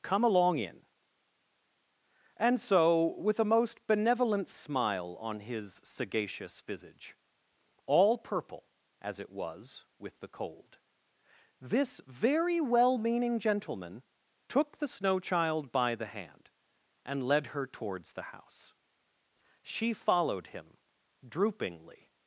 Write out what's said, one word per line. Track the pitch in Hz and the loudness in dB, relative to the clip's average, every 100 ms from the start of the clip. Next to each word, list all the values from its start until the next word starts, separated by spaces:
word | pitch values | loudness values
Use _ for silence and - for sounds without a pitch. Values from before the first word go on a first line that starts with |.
Come | - 202 | -2 2
along | 240 185 180 156 | 4 4 4 2
in." | 90 - _ _ _ _ _ _ _ _ _ _ _ _ _ _ _ - | -4 -8 _ _ _ _ _ _ _ _ _ _ _ _ _ _ _ 0
And | 233 247 | 2 2
so, | - 190 165 165 165 - | 4 6 6 6 2 0
with | 190 208 | -2 0
a | 214 | 4
most | 226 240 - - | 4 2 -6 0
benevolent | 208 220 240 240 202 190 | 2 4 2 2 0 -2
smile | - - 139 113 95 87 87 | -12 -4 0 2 0 -4 -6
on | 113 107 | -6 -6
his | 104 117 101 - | -6 -6 -8 -16
sagacious | - - 110 113 104 - 92 - | -20 -8 -2 -2 -2 -8 -12 -12
visage, | - 92 87 76 - - _ _ _ _ _ _ - | -10 -10 -10 -18 -20 -20 _ _ _ _ _ _ 2
all | 151 202 233 | 4 4 2
purple | - 190 - 80 _ _ _ _ | -2 -4 -4 -16 _ _ _ _
as | 101 101 | -10 -8
it | 95 | -10
was | 98 85 82 123 - _ _ | -6 -6 -8 -12 -12 _ _
with | 101 _ | -14 _
the | 98 | -16
cold, | - 92 78 - - _ _ _ _ _ _ _ _ | -8 -10 -10 -20 -20 _ _ _ _ _ _ _ _
this | 127 226 277 - - | -2 0 0 -6 -18
very | 123 220 302 349 339 | 0 2 2 0 0
well | 269 233 247 254 | 2 4 6 4
meaning | 226 233 240 233 | 2 2 0 0
gentleman | 220 208 185 107 87 104 _ _ _ _ _ | 0 0 -2 -6 -6 -12 _ _ _ _ _
took | 269 302 - | 0 0 -4
the | 294 | -8
snow | - 196 190 | -2 0 0
child | - 180 160 156 139 | 0 0 2 0 0
by | 131 123 113 | 2 2 0
the | 110 | -6
hand | 110 80 - _ _ _ _ _ _ | -8 -12 -16 _ _ _ _ _ _
and | - 139 | -6 -4
led | 127 147 143 | 2 0 0
her | 147 131 | -8 -8
towards | - 110 92 85 | -6 -6 -6 -8
the | - - | -12 -12
house. | - - - - _ _ _ _ _ _ _ | -16 -20 -20 -20 _ _ _ _ _ _ _
She | _ _ - - 226 | _ _ -12 -4 -4
followed | 220 - 180 156 98 82 | 0 2 2 2 -2 -6
him, | 95 80 _ _ _ _ _ 123 | -16 -16 _ _ _ _ _ -10
droopingly | 156 214 - 98 82 82 - _ _ | -2 -2 0 -6 -6 -16 -20 _ _